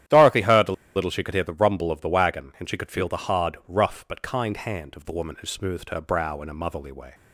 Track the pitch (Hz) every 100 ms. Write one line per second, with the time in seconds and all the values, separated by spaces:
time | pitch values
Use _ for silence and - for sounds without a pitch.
0 | _ 151 143 120 101 110 98 95 _ 95
1 | 90 - 90 95 87 82 104 95 85 78
2 | 82 92 87 78 67 - 92 101 - -
3 | 90 87 - 95 85 - - 90 101 -
4 | - - - 127 113 104 - 95 73 85
5 | - 82 78 76 - - 95 87 - 85
6 | 80 87 80 73 76 76 82 78 69 67
7 | 65 - _